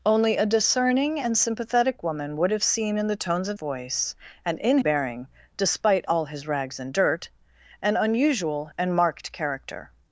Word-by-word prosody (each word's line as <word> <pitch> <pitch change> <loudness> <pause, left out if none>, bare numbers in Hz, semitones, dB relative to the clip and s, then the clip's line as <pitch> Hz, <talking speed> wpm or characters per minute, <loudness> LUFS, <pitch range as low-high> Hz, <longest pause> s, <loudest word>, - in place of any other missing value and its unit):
Only 220 +1 +3
a 210 - +2
discerning 255 +7 +3
and 235 -4 0
sympathetic 235 +3 +2
woman 150 -3 -4
would 180 +3 +2
have 215 0 -1
seen 215 -2 +2
in 210 - 0
the 210 0 -1
tones 185 -2 -2
of 205 0 -5
voice, 130 -8 -3 0.3
and 165 -2 -2
in 260 +6 +3
bearing, 135 - 0 0.3
despite 195 -1 +2
all 165 -1 +1
his 145 0 -10
rags 135 -3 -3
and 130 +1 -9
dirt, 190 - +1 0.5
an 210 0 +2
unusual 215 - +1
and 180 0 0
marked 170 -4 0
character. 145 -4 -6
190 Hz, 165 wpm, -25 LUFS, 150-225 Hz, 0.5 s, Only